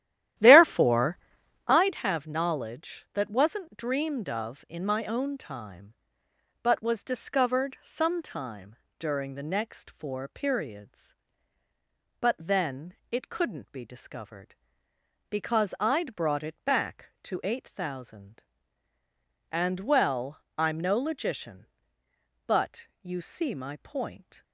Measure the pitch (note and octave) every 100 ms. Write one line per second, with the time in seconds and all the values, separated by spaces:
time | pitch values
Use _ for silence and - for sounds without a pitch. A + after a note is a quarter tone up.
0 | _ _ _ _ A3 D4 E4+ - C3 A#2
1 | C3 F3 _ _ _ _ - C#4 G4 -
2 | A3+ F3 D#3+ D#3 E3+ D3+ A2 B2+ - -
3 | _ - G#3 G#3+ D#4 G4+ F#4 G#3 A#3+ C4+
4 | D#4 C#4 E3+ A2+ A2+ C3+ - E3 G3 G#3+
5 | G#3 A#3 C#4 C#4 - C3 G#2 F2+ G2+ _
6 | _ _ _ _ _ _ A#3 A#3 A3+ A3+
7 | - B3+ - C#4 B3 B3+ C4+ - - -
8 | E4 F4 - E3 C3 G#2+ F#2+ A2+ _ _
9 | D#3+ C#3+ C3+ C3+ D3 F#3+ A3+ - - _
10 | D3 C3 C3+ - C#4+ B3 C#3 G2+ G#2+ -
11 | - _ _ _ _ _ _ _ _ _
12 | _ _ A#3+ - E3 G3 D#3+ C3 E3+ -
13 | _ B3 - - D#4 D#3+ - C3+ A#2+ B2
14 | - B2+ G#2+ G2+ G2 _ _ _ _ _
15 | _ _ _ G#3 - A#3 G#3 - G#3+ D4+
16 | D4+ G#3+ D#3+ D3 D#3 _ - B3 G2+ -
17 | - _ - F#3 F#3+ B3+ - - D#3+ C3+
18 | B2 G#2+ G2+ A2 _ _ _ _ _ _
19 | _ _ _ _ _ E3 F3+ F#3 G#3 C#4+
20 | E3+ B2+ C3 - _ - D#3+ D#3 F3+ G#3+
21 | C#4+ D4+ G3+ C#3+ - F#2 - _ _ _
22 | _ _ _ _ - G3 A#2+ - - _
23 | F3+ F3+ - - D#4 D3+ C3 D3 - C#4
24 | E3 - _ - _